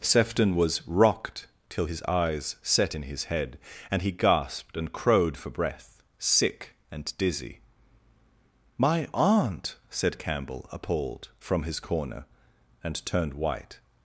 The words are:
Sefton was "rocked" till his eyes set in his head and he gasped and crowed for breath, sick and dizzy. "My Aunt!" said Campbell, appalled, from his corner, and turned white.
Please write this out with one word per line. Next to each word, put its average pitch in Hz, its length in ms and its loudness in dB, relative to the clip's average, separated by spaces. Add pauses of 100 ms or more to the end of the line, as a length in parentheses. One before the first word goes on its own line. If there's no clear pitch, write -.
Sefton 107 520 4
was 85 320 2
"rocked" 98 580 2 (240)
till - 160 -4
his 80 200 -6
eyes 82 580 -2
set - 340 0
in 78 80 -6
his 69 220 -8
head 69 340 -4 (320)
and 92 140 0
he 98 80 0
gasped 85 680 0
and 82 140 -4
crowed 90 440 4
for - 140 -10
breath, - 540 -6 (160)
sick - 560 0 (160)
and 76 260 -8
dizzy. 73 440 -4 (1160)
"My 151 340 2
Aunt!" 143 640 2 (140)
said - 300 -2
Campbell, 67 500 -6
appalled, 71 600 -4 (100)
from 85 240 -2
his 80 160 -4
corner, 69 460 -4 (580)
and 78 220 -6
turned 78 300 0
white. 73 440 -4 (240)